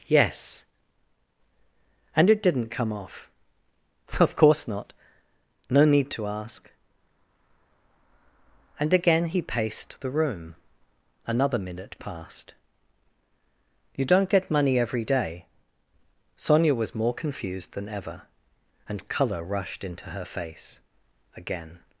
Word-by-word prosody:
"Yes." -, -, +2 dB, 1.5 s
"And 160 Hz, +6 st, +6 dB
it 215 Hz, -1 st, +5 dB
didn't 130 Hz, -, +2 dB
come 115 Hz, 0 st, -2 dB
off! 100 Hz, -3 st, -10 dB, 0.9 s
Of -, -, +5 dB
course 155 Hz, -1 st, +6 dB
not! 105 Hz, -2 st, -7 dB, 0.8 s
No 140 Hz, +3 st, +7 dB
need 145 Hz, -2 st, +4 dB
to 105 Hz, -2 st, -4 dB
ask." 105 Hz, +1 st, -8 dB, 2.1 s
And 150 Hz, +4 st, 0 dB
again 170 Hz, -2 st, +5 dB
he 175 Hz, +2 st, -1 dB
paced 110 Hz, -7 st, -4 dB
the 130 Hz, -, -3 dB
room. 120 Hz, -, -2 dB, 0.7 s
Another 120 Hz, +2 st, +1 dB
minute 90 Hz, 0 st, -9 dB
passed. 85 Hz, -5 st, -12 dB, 1.4 s
"You 135 Hz, -, -1 dB
don't 185 Hz, +6 st, +4 dB
get 190 Hz, -3 st, +3 dB
money 140 Hz, -4 st, +3 dB
every 120 Hz, -1 st, -1 dB
day?" 95 Hz, -11 st, -1 dB, 0.9 s
Sonia 155 Hz, 0 st, +4 dB
was 115 Hz, -4 st, -3 dB
more 115 Hz, +2 st, 0 dB
confused 95 Hz, -, -6 dB
than 100 Hz, +1 st, -7 dB
ever 105 Hz, -3 st, -8 dB, 0.7 s
and -, -, -7 dB
colour 85 Hz, -, -1 dB
rushed 100 Hz, +2 st, -5 dB
into 90 Hz, -2 st, -9 dB
her -, -, -8 dB
face 80 Hz, -2 st, -10 dB, 0.6 s
again. 85 Hz, 0 st, -8 dB
120 Hz, 110 wpm, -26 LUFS, 100-150 Hz, 2.1 s, No